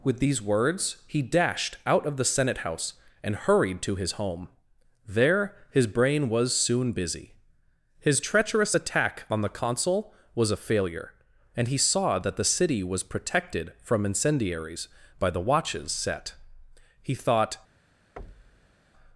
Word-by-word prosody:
With 130 Hz, -3 st, 0 dB
these 140 Hz, -2 st, +2 dB
words 105 Hz, -, 0 dB
he 150 Hz, -, -1 dB
dashed 165 Hz, +7 st, +1 dB
out 160 Hz, +5 st, +3 dB
of 145 Hz, -2 st, -3 dB
the 125 Hz, -, 0 dB
Senate 125 Hz, 0 st, +2 dB
house 80 Hz, -1 st, -4 dB, 0.3 s
and 105 Hz, +1 st, -3 dB
hurried 105 Hz, -, +2 dB
to 100 Hz, -, -2 dB
his 95 Hz, -3 st, -2 dB
home. 90 Hz, -5 st, -6 dB, 0.6 s
There 180 Hz, -, +2 dB
his 130 Hz, -4 st, +4 dB
brain 130 Hz, +6 st, +2 dB
was 120 Hz, +2 st, +2 dB
soon 120 Hz, +1 st, +2 dB
busy. 90 Hz, -5 st, -5 dB, 0.6 s
His 145 Hz, -3 st, +3 dB
treacherous 210 Hz, -3 st, +3 dB
attack 170 Hz, 0 st, 0 dB
on 110 Hz, -1 st, 0 dB
the 100 Hz, -, -2 dB
consul 180 Hz, -, -1 dB, 0.2 s
was 115 Hz, -2 st, +2 dB
a 105 Hz, -, 0 dB
failure, 95 Hz, -6 st, -2 dB, 0.4 s
and 120 Hz, 0 st, 0 dB
he 135 Hz, +1 st, -1 dB
saw 185 Hz, +8 st, +4 dB
that -, -, -4 dB
the -, -, -2 dB
city 180 Hz, -, +3 dB
was 95 Hz, +1 st, -3 dB
protected 95 Hz, -, -3 dB
from 110 Hz, -4 st, 0 dB
incendiaries 95 Hz, -, -1 dB, 0.3 s
by -, -, +2 dB
the -, -, -4 dB
watches -, -, 0 dB
set. -, -, -4 dB, 0.7 s
He -, -, -4 dB
thought -, -, +1 dB
120 Hz, 145 wpm, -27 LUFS, 100-150 Hz, 0.7 s, his